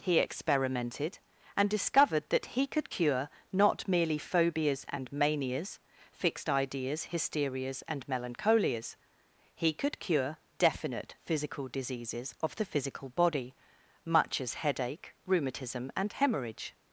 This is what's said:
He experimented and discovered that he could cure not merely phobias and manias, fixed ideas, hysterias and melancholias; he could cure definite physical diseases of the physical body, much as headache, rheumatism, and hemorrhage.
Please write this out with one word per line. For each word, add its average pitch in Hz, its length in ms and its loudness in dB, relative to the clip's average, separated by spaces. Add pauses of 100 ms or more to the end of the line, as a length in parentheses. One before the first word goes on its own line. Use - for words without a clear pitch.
He 175 160 2
experimented 131 1000 0 (360)
and 202 140 2
discovered 202 600 2
that - 180 2 (100)
he 277 80 2
could - 240 -2
cure 147 400 0 (220)
not 196 380 2
merely 170 280 2
phobias 160 720 2
and 135 200 -6
manias, 143 680 0 (340)
fixed - 360 -2
ideas, 139 560 -2
hysterias 135 840 -2
and 143 180 -4
melancholias; 127 880 0 (580)
he 160 180 2
could - 260 -2
cure 147 400 0 (180)
definite 143 600 0
physical 147 500 -2
diseases 123 720 -6
of 156 140 -2
the 208 100 -2
physical 135 440 -4
body, 143 460 0 (500)
much 160 360 2
as 123 140 -4
headache, 139 600 -2 (120)
rheumatism, 135 680 -2
and 202 160 -2
hemorrhage. 143 600 -2 (180)